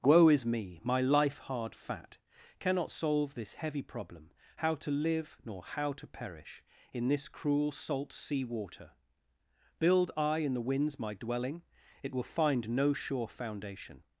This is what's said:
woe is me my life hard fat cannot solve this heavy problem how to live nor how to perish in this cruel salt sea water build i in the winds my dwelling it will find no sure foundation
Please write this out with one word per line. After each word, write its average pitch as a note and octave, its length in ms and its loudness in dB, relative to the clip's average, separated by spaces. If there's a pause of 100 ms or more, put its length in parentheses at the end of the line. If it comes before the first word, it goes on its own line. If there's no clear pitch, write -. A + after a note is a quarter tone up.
woe D#3+ 260 10
is C3+ 180 6
me G2+ 360 -4
my B2+ 160 2
life C#3+ 380 2
hard A#2+ 380 -6
fat - 420 -10 (400)
cannot F#3 320 -2
solve D3 460 0
this A2+ 200 -8
heavy D3+ 280 -4
problem F2 480 -10 (260)
how D#3+ 180 0
to C#3+ 140 -8
live D#3 560 -2
nor G2 180 -8
how D3 300 -4
to - 140 -12
perish - 560 -12 (280)
in B2 160 -2
this C#3+ 200 0
cruel D3 440 0
salt C#3 400 -6
sea C3+ 320 -4
water G#2+ 480 -6 (840)
build F3+ 400 4
i D#3 220 0
in C#3+ 160 0
the B2 60 -2
winds C3+ 360 0
my G#2+ 160 -4
dwelling B2 500 -4 (380)
it C3 140 -6
will B2 80 0
find C3+ 460 2
no C#3 240 2
sure C3 340 -2
foundation G2+ 760 -10 (180)